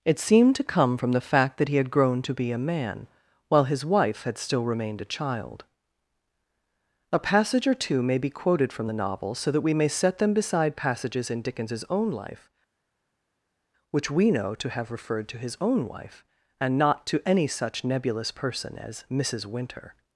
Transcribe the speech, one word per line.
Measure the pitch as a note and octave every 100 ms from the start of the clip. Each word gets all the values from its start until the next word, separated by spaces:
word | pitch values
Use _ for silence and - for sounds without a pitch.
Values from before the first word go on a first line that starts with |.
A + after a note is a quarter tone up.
It | - D#3
seemed | - A3 B3
to | C4+
come | - F3+ B2+ B2
from | A#2+
the | B2
fact | - C#3 C3 -
that | C#3+
he | C#3+
had | C3
grown | C#3+ C3 B2+
to | B2+
be | B2+ B2
a | A#2+
man, | C#3+ E3+ A2+ G2+ A2+ _ _ _ _
while | D3+ C3+
his | C#3
wife | D3 G3+ A2+ -
had | B2 A2+
still | - C3
remained | A#2+ A#2 A2 G#2
a | G#2+
child. | - D3 A#2+ B1 A1 - _ _ _ _ _ _ _ _ _ _ _ _ _ _
A | E3
passage | - G3+ G#3+ B3+ C4+
or |
two | B3+ - C3+
may | B2+ B2+
be | C#3
quoted | - F3+ F3 B2+
from | - A2+
the |
novel, | A2 G2 F#2+ G2
so | A#2+ -
that | D3
we | D#3+
may | D#3 D3+
set | - F#3 -
them | G#3
beside | G#3 G3+ F3 D#3 -
passages | C#3 A#2+ B2 B2+ A#2+
in | A#2
Dickens's | A#2 - A2+ A2+ -
own | F#3+ A3
life, | A#2+ - - _ _ _ _ _ _ _ _ _ _ _ _ _ _ _
which | D3+ -
we | D3 A3
know | C#3 G2
to | A2 -
have | B2 A2+
referred | A#2 - A2 G#2+
to | A#2
his | B2 -
own | G#3 B3+ A#2
wife, | - - - _ _ _ _
and | C3 C3
not | D3 - -
to | D3+
any | F#3+ F#3+ C#3+
such | - A2+ -
nebulous | B2+ C3 B2+ A2 A2
person | - C3 - - -
as | - A2 -
Missus | C3 C3+ A2+
Winter. | G#2 A#2+ B2 - - _ _